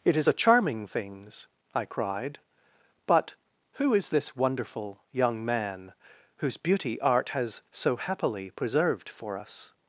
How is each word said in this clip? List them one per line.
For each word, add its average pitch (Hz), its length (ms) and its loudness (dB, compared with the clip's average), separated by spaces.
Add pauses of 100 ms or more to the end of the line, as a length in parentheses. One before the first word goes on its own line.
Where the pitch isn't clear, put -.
'It 156 140 4
is 156 100 4
a 156 80 6
charming 160 540 4
things,' 98 600 -8 (280)
I 110 100 -2
cried, 110 520 -4 (680)
'but 165 280 4 (400)
who 269 200 2
is 202 160 2
this 147 260 0
wonderful 123 640 -2 (120)
young 120 320 2
man, 101 480 -2 (460)
whose 135 200 -2
beauty 156 440 0
Art 127 280 2
has 123 340 -4 (100)
so 127 240 0
happily 113 540 -4
preserved 131 600 -2
for 104 280 -8
us? - 360 -10 (180)